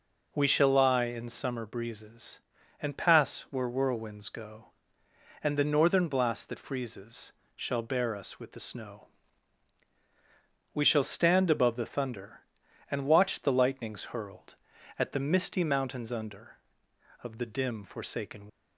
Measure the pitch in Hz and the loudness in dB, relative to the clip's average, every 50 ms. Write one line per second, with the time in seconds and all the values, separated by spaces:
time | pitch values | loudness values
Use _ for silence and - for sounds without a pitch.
0 | _ _ _ _ _ _ _ 147 143 139 - - 143 135 135 135 135 131 127 123 | _ _ _ _ _ _ _ 0 2 2 4 4 4 6 6 6 6 6 4 2
1 | 120 120 120 117 117 120 - - - 127 123 117 113 104 - 120 117 117 110 104 | 0 -2 -4 -6 -6 -6 -4 -2 -2 -2 -4 -4 -8 -6 -6 -6 -4 -4 -6 -10
2 | 107 107 113 117 - - - - _ _ _ _ _ _ _ _ - 143 135 - | -12 -16 -14 -12 -12 -12 -12 -14 _ _ _ _ _ _ _ _ -6 -6 -6 0
3 | - 175 165 156 139 - - - - _ - 131 127 123 123 131 135 135 127 113 | 4 6 6 6 6 4 -2 -4 -6 _ -4 -2 -2 -2 0 0 0 0 0 -2
4 | 113 107 104 104 101 - - 117 110 107 110 110 - - _ _ _ _ _ _ | -4 -8 -10 -10 -10 -10 -10 -10 -12 -12 -16 -18 -20 -20 _ _ _ _ _ _
5 | _ _ _ _ _ - - - - 147 147 143 143 151 147 147 160 170 175 185 | _ _ _ _ _ -20 -20 -4 -4 -2 0 2 2 4 4 4 4 6 4 2
6 | 180 156 139 131 123 120 110 - - - 120 - - - 139 127 123 110 - 104 | 2 2 2 2 2 2 0 -2 -4 -6 -6 -10 -8 -6 -6 -4 -4 -6 -6 -10
7 | 98 113 113 - - - _ _ _ _ _ - - - 127 117 117 113 135 127 | -10 -10 -10 -10 -10 -10 _ _ _ _ _ -10 -6 -4 -2 -4 -2 -2 -2 -2
8 | 123 117 104 101 92 - - - 120 - - 117 - - - 117 110 101 101 104 | 0 -2 -2 -4 -6 -10 -8 -10 -12 -12 -8 -8 -8 -6 -6 -10 -12 -12 -14 -18
9 | - _ _ _ _ _ _ _ _ _ _ _ _ _ _ _ _ _ _ _ | -20 _ _ _ _ _ _ _ _ _ _ _ _ _ _ _ _ _ _ _
10 | _ _ _ _ _ _ _ _ _ _ _ _ _ _ _ 147 147 - - 147 | _ _ _ _ _ _ _ _ _ _ _ _ _ _ _ 2 2 4 4 4
11 | 127 - - - - 165 180 190 190 170 156 123 127 120 117 123 113 - - 143 | 2 2 2 4 4 4 6 4 4 4 4 4 4 2 2 0 -6 -4 -2 -4
12 | 139 135 117 101 98 101 - - _ _ _ _ _ _ _ _ - _ 143 143 | -2 -2 -6 -10 -12 -16 -18 -20 _ _ _ _ _ _ _ _ -8 _ -6 -4
13 | 135 139 156 170 190 - - - - 147 127 127 127 135 135 - 117 110 107 101 | 4 6 6 6 6 4 0 0 0 2 4 4 4 4 2 -4 -8 -8 -6 -8
14 | - - - 120 104 98 92 92 _ - - _ _ _ _ - - - - - | -10 -8 -6 -8 -8 -8 -12 -18 _ -20 -20 _ _ _ _ -20 -20 -20 -4 -4
15 | 131 - - 139 135 143 170 185 - - - 190 170 156 143 135 135 127 - 123 | -4 -2 -2 -2 0 2 2 2 0 0 0 0 0 2 2 0 0 -2 -6 -8
16 | 117 113 123 113 110 107 101 101 110 - - _ _ _ _ _ _ _ _ _ | -6 -4 -4 -4 -4 -6 -10 -14 -16 -20 -20 _ _ _ _ _ _ _ _ _
17 | _ _ - _ - 117 113 110 123 110 107 139 131 127 117 107 101 - - 113 | _ _ -20 _ -12 -12 -6 -6 -6 -4 -2 -2 -2 -2 -2 -4 -10 -10 -8 -6
18 | 107 - - 123 107 - - 104 101 104 _ _ _ _ _ | -4 -4 -4 -4 -6 -6 -10 -14 -16 -18 _ _ _ _ _